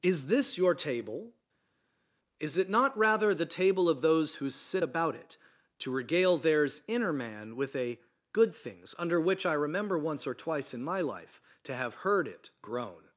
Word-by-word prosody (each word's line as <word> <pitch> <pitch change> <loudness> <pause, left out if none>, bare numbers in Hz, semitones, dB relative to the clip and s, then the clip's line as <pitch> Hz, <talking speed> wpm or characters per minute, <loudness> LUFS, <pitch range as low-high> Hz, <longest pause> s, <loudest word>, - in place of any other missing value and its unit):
Is 180 -6 +2
this 255 - +3
your 180 -1 +5
table? 155 - -3 1.1
Is 155 +2 -2
it 190 0 +2
not 245 +4 +3
rather 215 -2 +4
the 170 - -1
table 185 +1 +3
of 150 -6 +2
those 160 -1 +3
who 135 - -4
sit 170 +7 -1
about 165 -2 0
it - - -14 0.4
to 130 - -5
regale 170 +8 +3
theirs 150 -2 +2
inner 225 -5 0
man 115 -5 -7
with 135 0 -4
a 120 -3 -3 0.4
good 225 0 +4
things 90 0 -11
under 175 0 0
which 185 +3 +1
I 175 - +2
remember 175 +6 -1
once 155 -2 -4
or - - -3
twice 140 -1 -4
in 120 - -8
my 185 +3 -2
life 150 -6 -6 0.2
to - - -6
have - - -4
heard - - +1
it - - -14
groan? 120 0 -8
165 Hz, 180 wpm, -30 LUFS, 135-190 Hz, 1.1 s, your